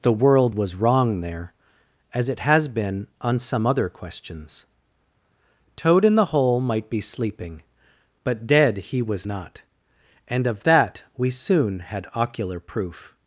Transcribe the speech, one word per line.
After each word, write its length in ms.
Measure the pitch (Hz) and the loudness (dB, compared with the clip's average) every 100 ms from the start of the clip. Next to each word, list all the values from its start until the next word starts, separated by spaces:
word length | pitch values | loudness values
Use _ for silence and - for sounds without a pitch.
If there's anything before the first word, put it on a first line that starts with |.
The 80 | 123 | 2
world 440 | 110 135 135 123 | 4 4 6 4
was 220 | 107 98 90 | 0 -4 0
wrong 440 | 113 131 120 98 | 2 4 2 -2
there, 340 | 85 82 85 _ _ _ _ _ _ | -6 -8 -12 _ _ _ _ _ _
as 160 | 123 123 | -4 -4
it 100 | 120 | -4
has 280 | 147 156 151 | 2 2 2
been 400 | 113 101 98 104 _ | -4 -4 -4 -8 _
on 180 | 120 120 | -2 -2
some 280 | - 120 113 | -2 -2 0
other 240 | 131 92 | 0 -2
questions. 760 | - 90 - - 82 73 - - _ _ _ _ _ _ _ _ _ _ - | -6 -14 -14 -14 -14 -14 -18 -20 _ _ _ _ _ _ _ _ _ _ -4
Toad 280 | 165 180 | 4 6
in 120 | 214 214 | 6 4
the 100 | 196 | 2
hole 340 | 151 127 123 | 2 2 2
might 300 | 131 110 107 | 0 -2 -2
be 100 | 110 | -6
sleeping, 600 | - - 110 - 87 80 _ _ _ _ _ _ | -6 -6 -6 -6 -14 -14 _ _ _ _ _ _
but 220 | - 113 113 | -6 -6 2
dead 320 | 147 139 101 | 4 4 0
he 240 | - 127 | -6 -4
was 260 | 110 98 104 | -2 -4 -4
not; 360 | 101 85 - _ _ _ _ _ _ _ | -8 -10 -18 _ _ _ _ _ _ _
and 180 | 123 123 | -2 -2
of 180 | 107 | -2
that 400 | 165 160 107 - - - | 4 4 4 -4 -20 -4
we 140 | 127 | -4
soon 500 | 127 - 180 110 92 | -2 0 2 2 -2
had 260 | 87 104 90 | -8 -10 -8
ocular 460 | 117 117 - 95 90 | -4 -4 -4 -6 -8
proof. 540 | - 117 92 85 - _ | -8 -6 -6 -10 -20 _